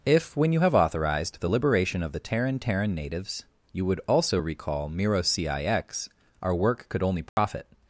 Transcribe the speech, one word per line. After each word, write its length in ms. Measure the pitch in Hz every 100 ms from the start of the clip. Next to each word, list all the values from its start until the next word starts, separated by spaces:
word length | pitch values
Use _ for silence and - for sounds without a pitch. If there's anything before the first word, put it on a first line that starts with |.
If, 300 | - 160 -
when 160 | 143 160
you 100 | 165
have 120 | 180
authorized 680 | 123 80 82 78 76 - -
the 80 | 87
liberation 540 | 117 147 107 95 92
of 120 | 82
the 60 | 78
Terran 380 | - 117 127 131
Terran 360 | - 98 104
natives, 500 | 85 73 85 95 - - _ _
you 120 | 92 92
would 140 | 92 -
also 300 | 135 - 92
recall 540 | 80 76 - 73 76
MIRO 320 | 85 104 98
C 260 | 87 - 78
I 160 | 71
X, 460 | 78 107 - - - _ _ _
our 120 | 92
work 340 | 90 104 120 -
could 120 | -
only 200 | 92 90
profit. 440 | - - 104 - - _